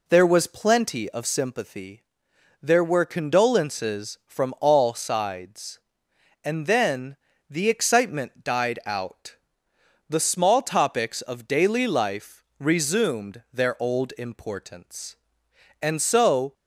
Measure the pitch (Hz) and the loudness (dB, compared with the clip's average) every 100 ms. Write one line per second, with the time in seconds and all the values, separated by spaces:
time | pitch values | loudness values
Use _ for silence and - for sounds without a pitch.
0 | _ 175 180 175 - - 214 233 226 127 | _ 6 6 4 2 -2 2 2 2 -4
1 | 104 117 117 - 131 120 101 104 95 104 | -6 -6 -4 -4 -4 -6 -12 -12 -14 -16
2 | _ _ _ _ _ _ 139 170 165 175 | _ _ _ _ _ _ 2 2 4 2
3 | 165 175 151 180 233 233 151 - 113 104 | 0 -4 2 4 6 4 0 -4 -4 -4
4 | 107 - _ - 131 - 143 147 120 113 | -8 -16 _ -4 -4 0 4 4 4 -2
5 | - 113 104 92 92 - - - _ _ | -4 -2 -2 -6 -14 -16 -18 -18 _ _
6 | _ _ _ _ 147 160 151 233 208 131 | _ _ _ _ -6 -4 0 2 2 -2
7 | 131 139 _ _ _ 143 208 220 - 240 | -8 -16 _ _ _ -2 -2 0 2 2
8 | 254 147 120 _ - 123 123 120 - 101 | 0 -6 -8 _ -4 -2 -2 -4 -6 -6
9 | 92 - - _ _ _ _ _ _ _ | -8 -12 -20 _ _ _ _ _ _ _
10 | _ 156 - 185 180 247 269 185 143 123 | _ -2 -2 2 4 2 2 0 0 0
11 | 113 - - 120 113 143 190 233 254 143 | -6 -6 -10 -12 -2 2 2 2 0 0
12 | 104 104 - - _ _ 143 170 143 208 | -2 -4 -14 -20 _ _ 0 0 0 0
13 | 202 117 101 117 _ 120 127 - 120 127 | 0 -2 -10 -16 _ -2 -2 0 -4 -2
14 | 127 - 120 110 - 95 - 90 _ - | -4 -8 -12 -12 -10 -10 -12 -20 _ -16
15 | - - _ _ _ _ _ _ 151 156 | -16 -18 _ _ _ _ _ _ -4 -2
16 | - 233 226 135 135 _ | 2 4 4 2 -2 _